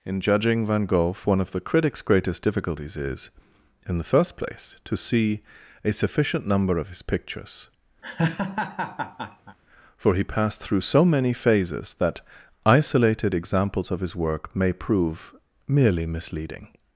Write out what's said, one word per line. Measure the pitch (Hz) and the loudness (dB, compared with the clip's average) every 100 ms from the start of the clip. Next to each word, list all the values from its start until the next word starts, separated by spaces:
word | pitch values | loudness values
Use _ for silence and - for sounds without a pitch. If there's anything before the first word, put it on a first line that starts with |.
In | 98 95 | -4 -2
judging | 104 104 113 113 | 2 2 2 0
Van | 107 107 98 | 0 0 2
Gogh, | 90 85 95 | 2 2 0
one | - 95 | 0 0
of | 92 | 0
the | 92 | -6
critic's | - 160 156 - | 0 0 0 -4
greatest | - 98 90 85 | 2 2 2 -2
difficulties | 107 98 82 78 73 80 | -2 -2 -4 -6 -8 -8
is, | 69 64 - - _ _ _ _ - | -6 -6 -10 -16 _ _ _ _ -6
in | 85 | -6
the | |
first | - 139 180 | 2 2 2
place, | - - - - - | -4 -10 -10 -16 -18
to | - 104 | -6 -4
see | - 120 110 107 - - - - | 0 0 2 -2 -8 -20 -20 -4
a | 107 | -4
sufficient | 107 101 - 147 - - | 0 0 0 0 -2 0
number | 98 95 85 | 2 2 0
of | 95 | -2
his | 90 | -10
pictures; | - 95 - - - - - _ _ _ - - 165 - 190 - 180 - 170 - 135 - 101 - - - _ - _ _ | -4 -4 -4 -12 -10 -12 -12 _ _ _ -16 -2 -2 -2 -6 -4 -6 -8 -10 -8 -10 -10 -14 -14 -20 -20 _ -20 _ _
for | 110 | 0
he | 90 | 2
passed | 95 - 107 - | 0 -2 -2 -4
through | - 98 | -2 -2
so | - 135 | 4 4
many | 175 147 127 | 4 4 0
phases | 120 120 107 90 58 - - | 0 2 2 2 -6 -8 -2
that | 85 - _ - - _ | -2 -2 _ -20 -20 _
isolated | 110 131 151 131 113 110 104 | 4 6 4 4 4 2 0
examples | 87 82 95 98 - 90 | -2 0 0 0 -2 -4
of | 90 | -4
his | 90 90 | -4 -2
work | 80 78 - 95 | -2 -2 -6 0
may | 95 | 0
prove | 90 - 104 82 80 - - _ _ - | 0 0 2 2 -2 -14 -20 _ _ 0
merely | 139 123 85 82 | 4 4 4 -2
misleading. | 82 - 80 78 - - _ _ | -4 -6 -8 -8 -12 -16 _ _